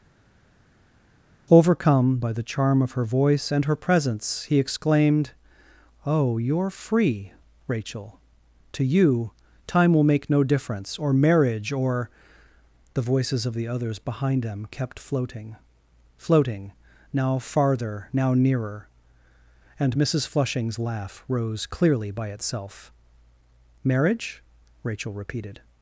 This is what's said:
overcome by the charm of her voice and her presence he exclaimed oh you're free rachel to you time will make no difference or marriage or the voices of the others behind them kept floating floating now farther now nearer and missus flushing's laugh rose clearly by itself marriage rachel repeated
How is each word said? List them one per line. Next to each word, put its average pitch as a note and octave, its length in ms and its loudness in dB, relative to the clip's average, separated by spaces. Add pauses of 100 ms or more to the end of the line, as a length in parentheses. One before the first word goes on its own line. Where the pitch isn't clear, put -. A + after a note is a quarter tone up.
(1500)
overcome D3 640 6
by A#2 140 -2
the A2+ 120 -6
charm C3+ 400 0
of B2+ 80 -2
her B2 140 -2
voice C#3 480 0
and D3 120 0
her D3+ 120 0
presence C#3 760 -2
he C#3+ 100 4
exclaimed D3+ 720 2 (720)
oh C#3 320 0
you're D#3 320 -2
free C#3+ 640 -2 (360)
rachel G#2+ 520 -8 (540)
to C#3 100 -2
you C3 480 2 (340)
time F3 280 4
will D3+ 100 6
make D3 260 2
no C#3+ 140 4
difference B2+ 560 -4
or D3 140 0
marriage C3+ 580 2
or B2+ 380 -2 (840)
the C3+ 60 0
voices B2+ 440 0
of A#2 80 -4
the A#2 120 -4
others A#2 320 -4
behind C3 460 -2
them G#2 280 -8
kept - 280 -10
floating A2+ 600 -8 (600)
floating A#2+ 560 0 (400)
now C3 240 0
farther A#2+ 760 -2
now C3 220 0
nearer B2 560 0 (880)
and C3+ 200 0
missus C#3+ 280 0
flushing's A#2 540 -4
laugh A2+ 480 -8
rose A2+ 400 -4
clearly A#2 460 0
by G#2+ 160 -8
itself G2+ 640 -10 (880)
marriage C#3+ 580 0 (440)
rachel A2 280 -8
repeated G2+ 500 -12 (200)